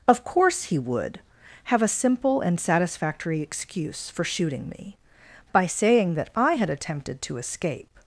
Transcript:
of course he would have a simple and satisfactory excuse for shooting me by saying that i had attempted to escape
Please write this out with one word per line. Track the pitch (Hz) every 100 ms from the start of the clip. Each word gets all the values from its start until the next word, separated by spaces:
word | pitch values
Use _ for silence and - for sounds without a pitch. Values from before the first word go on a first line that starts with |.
| -
of | 240
course | - 349 370 -
he | - 156
would | 120 120 71 - _ _ - -
have | - 240
a | 220
simple | - 254 254 269 269
and | 180 170
satisfactory | - 170 175 - 156 - 175 160
excuse | 147 - - 185 151 139 -
for | -
shooting | 170 - 165 127 165
me | - 196 - _ _ - - _
by | 190 185
saying | - 214 240 185
that | 156 -
i | - 269
had | 320 180
attempted | 143 - 147 - 135
to | - 127
escape | - - 170 123 - -